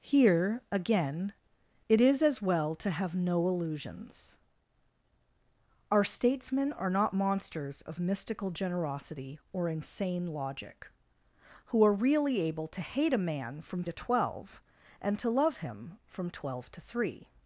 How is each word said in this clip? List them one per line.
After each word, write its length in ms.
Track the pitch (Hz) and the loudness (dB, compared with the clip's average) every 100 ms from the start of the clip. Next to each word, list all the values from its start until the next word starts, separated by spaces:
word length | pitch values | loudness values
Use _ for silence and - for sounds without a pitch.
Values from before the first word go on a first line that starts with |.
Here, 580 | - 277 240 170 185 233 _ | 4 6 8 6 2 -2 _
again, 640 | 202 175 208 139 156 196 - _ _ _ _ - | -4 2 2 2 -2 -6 -8 _ _ _ _ 2
it 140 | 220 | 6
is 200 | 247 269 | 6 6
as 200 | 302 254 | 2 2
well 320 | 196 170 151 | 0 2 0
to 140 | 160 208 | -2 -2
have 240 | 156 185 | -2 -2
no 340 | 180 175 175 175 | 0 2 2 2
illusions. 880 | 180 165 151 - 85 - - - - _ _ _ _ _ _ _ _ _ _ _ _ _ _ _ | 0 -2 -4 -8 -12 -14 -14 -14 -16 _ _ _ _ _ _ _ _ _ _ _ _ _ _ _
Our 120 | 208 | 2
statesmen 720 | 202 - 247 269 - 269 277 | 2 2 2 2 -2 -2 -2
are 160 | - 185 | -2 0
not 240 | 190 214 | 2 2
monsters 680 | 190 196 196 - 160 139 139 | 2 0 0 -4 -8 -6 -8
of 180 | - 156 | -10 -4
mystical 500 | 175 202 - 214 196 | -2 -2 -4 -6 -6
generosity 920 | 165 185 175 156 139 - 143 135 151 _ | -4 -4 -2 -2 -4 -8 -10 -10 -12 _
or 160 | 190 170 | -4 -2
insane 580 | 160 - - 190 180 175 | -4 -6 -4 -4 -2 -4
logic, 600 | 151 135 139 101 - - _ _ _ _ _ - - _ | -4 -6 -6 -12 -16 -20 _ _ _ _ _ -20 -20 _
who 180 | 226 | 6
are 80 | 214 | 6
really 480 | 202 254 302 285 240 | 6 2 2 2 0
able 260 | 160 160 160 | 0 -2 -6
to 140 | - | -8
hate 320 | - - 311 | -6 0 2
a 40 | 240 | 2
man 440 | 175 151 120 147 | 0 -2 -6 -10
from 220 | - 180 | -8 -6
to 80 | 175 | -6
twelve 720 | - - 240 131 - 196 - _ _ - - | -8 0 0 0 -4 -14 -20 _ _ -20 -6
and 180 | 202 208 | -4 -2
to 120 | 233 | 0
love 280 | 240 311 254 | 2 2 0
him 400 | 143 107 139 190 _ | -8 -8 -14 -16 _
from 240 | - 175 | -6 -6
twelve 400 | - 143 127 - | -4 -6 -6 -10
to 80 | - | -18
three. 480 | - 240 196 - - _ | -8 -4 -4 -4 -18 _